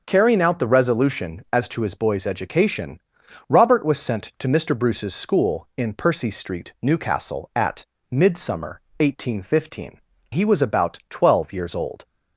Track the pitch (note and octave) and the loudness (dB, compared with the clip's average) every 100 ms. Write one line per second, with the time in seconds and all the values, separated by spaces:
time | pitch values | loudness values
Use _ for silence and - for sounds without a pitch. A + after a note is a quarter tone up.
0 | - F#3+ A3+ A3 E3+ F3 A2 C3 B2 A2+ | 2 4 4 4 2 2 4 4 4 2
1 | C#3 - F2 E2+ - B2 A#2 - G#2+ - | 2 0 -8 -10 -2 -2 -2 -4 -4 -2
2 | A2 G2+ G2+ F#2+ F#2 D#3+ G#3 - D#2+ - | -2 0 -4 -6 -2 0 0 -2 -8 -12
3 | _ _ _ - _ D#3 A3+ A#3+ D#3 C#3+ | _ _ _ -20 _ 4 6 4 2 -2
4 | - A2 - _ C3 D3+ - A#2+ A#2+ A2 | -2 -4 -6 _ 0 0 0 0 0 -2
5 | G2+ - - G3 G#2 D#2 - - A#2 G2+ | -6 -6 0 2 2 -2 -8 -6 -6 -2
6 | E3+ D#3+ A#2 - - F2+ - _ C3+ E3+ | -2 0 -4 -6 -8 -8 -10 _ -2 -2
7 | - D2+ - C#2 - A#2+ G2+ - - _ | -2 -4 -4 -10 -4 -2 -2 -4 -20 _
8 | _ B2+ F#3 F3 - E2 D#2+ - _ _ | _ 2 2 2 -4 -4 -8 -14 _ _
9 | D3 - B2+ G#2 F#2 D#3 - - E2 - | -2 0 -6 -6 -2 -2 -2 -12 -14 -16
10 | _ _ _ C#3+ G#3 F3 B2+ G#2 F2 - | _ _ _ -2 0 2 2 2 0 -4
11 | _ - F3 G2+ D#2 F#2+ F2 F2+ D2 - | _ 2 4 4 0 -6 -6 -4 -6 -8
12 | - _ _ | -20 _ _